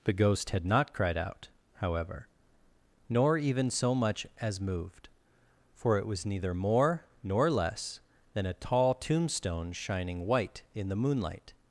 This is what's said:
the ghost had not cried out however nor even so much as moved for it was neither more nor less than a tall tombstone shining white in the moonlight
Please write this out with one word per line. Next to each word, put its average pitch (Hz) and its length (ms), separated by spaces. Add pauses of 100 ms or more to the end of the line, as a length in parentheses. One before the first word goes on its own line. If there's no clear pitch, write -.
the 110 100
ghost 101 360
had 87 160
not 117 280
cried 85 240
out - 300 (280)
however 85 520 (800)
nor 135 300
even 131 320
so 123 240
much 113 320 (160)
as 104 180
moved 90 500 (640)
for 110 240
it 98 100
was 104 180
neither 95 280
more 117 520 (180)
nor 110 280
less 95 480 (340)
than 98 120
a 92 80
tall 127 400
tombstone 90 800
shining 90 520
white 113 380 (100)
in 98 160
the 98 60
moonlight 113 580 (160)